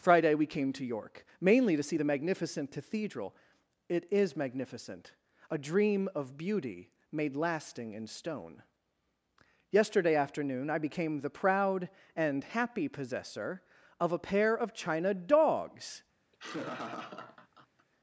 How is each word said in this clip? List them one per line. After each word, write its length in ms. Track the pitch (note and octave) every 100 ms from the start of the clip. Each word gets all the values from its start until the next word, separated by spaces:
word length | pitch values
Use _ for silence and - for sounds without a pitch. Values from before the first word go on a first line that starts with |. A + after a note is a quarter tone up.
Friday 320 | F#3 F3 D#3
we 140 | D3+ D3+
came 260 | - C3+
to 120 | C3+
York, 420 | B2+ A2 - - _ _
mainly 360 | F3 A#3+ A#3+
to 80 | D3+
see 120 | C#3+
the 120 | D#3+
magnificent 680 | D3 C#3+ E3 F#3 E3 - C#3
cathedral. 640 | - - A3 G#3+ B2+ F#2+ _ _ _ _ _ _
It 180 | F3 F3
is 240 | G3+ G3 D3
magnificent, 800 | C3+ C3 B2 A#2 - F2+ - _ _ _ -
a 80 | D#3+
dream 500 | C#3 F#3 G#3 G3 G3
of 240 | D#3+ C3+ C#3
beauty 540 | F3 G#3+ C3+ F2+ F2+ _ _
made 240 | D3+ D3+
lasting 580 | C3+ E3+ D#3+ - - A2+
in 120 | G#2
stone. 560 | A2 - E3+ C#3 E2 D#2 _ _ _ _ _ _ _ _ _ _ _
Yesterday 420 | G3 G#3+ G#3+ E3+
afternoon 560 | D3+ C#3 - C#3+ B2+ D3
I 80 | D#3
became 440 | D3+ F3+ D#3+ D3+
the 100 | C#3
proud 580 | - G3 F#3+ G3 F#3+ F3+ - _
and 280 | - D#3 C#3
happy 440 | - A3+ A#3+ A3+ D3+
possessor 760 | - B2+ A2+ - A#2 G#2+ F#3 _ _ _ _
of 140 | E3+
a 60 | E3+
pair 340 | - G3 A3
of 200 | A3+ A3
china 400 | - F3+ D#3+ F#3
dogs! 880 | G3 F3 D4 D4 A#2+ D#2+ - - - _ _ _ _ - D#3 C3+ B2+ A#2 A2+ - - - - _ - C3+ _ _ _